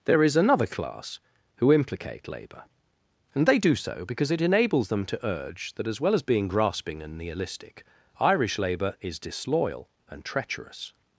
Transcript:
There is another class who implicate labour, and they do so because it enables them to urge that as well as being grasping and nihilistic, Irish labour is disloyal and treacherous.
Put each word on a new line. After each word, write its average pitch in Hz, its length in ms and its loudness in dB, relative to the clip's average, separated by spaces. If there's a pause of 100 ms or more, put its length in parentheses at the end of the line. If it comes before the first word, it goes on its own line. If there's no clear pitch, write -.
There 156 180 6
is 147 120 4
another 180 300 4
class 58 540 -8 (380)
who 131 140 6
implicate 135 560 0
labour, - 360 -14 (720)
and 143 100 4
they 269 140 6
do 165 160 4
so - 320 -8
because 135 240 -2
it 165 100 0
enables 180 460 2
them 101 180 0
to - 200 -6
urge 80 500 -6
that - 100 -6
as 113 160 -4
well 190 140 2
as 156 80 0
being 104 240 2
grasping 90 560 -2
and 78 160 -10
nihilistic, 85 640 -8 (360)
Irish 143 380 2
labour 95 440 0
is 85 180 -8
disloyal 87 720 -4 (200)
and 76 140 -14
treacherous. - 680 -8 (240)